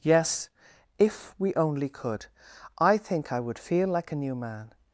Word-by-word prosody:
"Yes, 160 Hz, +1 st, +4 dB, 0.5 s
if 210 Hz, +1 st, +2 dB
we 195 Hz, 0 st, 0 dB
only 145 Hz, -3 st, +1 dB
could, 115 Hz, -5 st, -6 dB, 0.5 s
I 200 Hz, +2 st, +7 dB
think 180 Hz, -9 st, -4 dB
I 120 Hz, -, 0 dB
would 120 Hz, -1 st, -6 dB
feel 180 Hz, +2 st, +1 dB
like 170 Hz, -3 st, -2 dB
a -, -, -3 dB
new 140 Hz, -2 st, -3 dB
man. 110 Hz, -3 st, -9 dB
155 Hz, 170 wpm, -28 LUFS, 120-180 Hz, 0.5 s, I